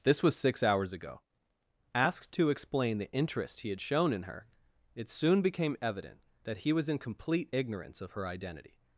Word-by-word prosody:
This 140 +4 +5
was 165 -4 +6
six 130 -2 +2
hours 95 -2 +3
ago. 95 - -11 0.7
Asked - - +2
to 165 -4 +3
explain 130 -5 0
the 100 -2 -6
interest 145 +4 -2
he 115 - -6
had 95 -1 -5
shown 150 - +3
in 95 - -4
her, 105 +4 -12 0.5
it 115 - -8
soon 180 +10 +4
became 165 -7 +1
evident 110 -5 -5 0.2
that 110 -1 -6
he 150 - +2
was 160 -1 +1
in 150 - +1
complete 160 +7 -3
ignorance 115 - -4
of 95 -1 -11
her 100 -2 -5
identity. 90 -4 -9
125 Hz, 185 wpm, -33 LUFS, 100-155 Hz, 0.7 s, was